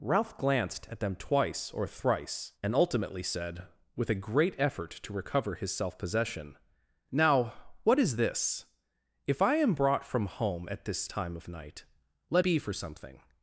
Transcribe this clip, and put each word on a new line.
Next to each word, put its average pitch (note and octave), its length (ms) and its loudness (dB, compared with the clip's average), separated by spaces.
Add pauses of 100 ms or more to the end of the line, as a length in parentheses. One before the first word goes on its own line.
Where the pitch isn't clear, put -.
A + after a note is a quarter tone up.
Ralph F3 320 0
glanced C3+ 540 0
at A2+ 100 -10
them F#2+ 160 0
twice B2 560 0
or A2 140 0
thrice, - 680 -2 (100)
and G#2 100 2
ultimately A2+ 480 2
said, F2 460 -6 (280)
with A#2+ 140 0
a A2+ 60 4
great A#2 420 2
effort C3 320 -2
to - 240 -12
recover G2+ 400 -2
his - 220 -4
self F#2 240 -4
possession, E2+ 580 -2 (540)
'Now, C3+ 420 4 (300)
what B3+ 160 4
is D3 180 2
this? - 520 0 (600)
If C#3+ 140 0
I A#3 160 4
am C#4+ 160 4
brought C#3 320 4
from A2 220 0
home F2+ 440 -2
at - 140 -8
this - 200 -4
time F2 300 -4
of D#2+ 140 -10
night, D#2 340 -12 (460)
let F3 160 4
be F3 160 2
for G#2+ 140 -2
something. D#2 520 -10 (180)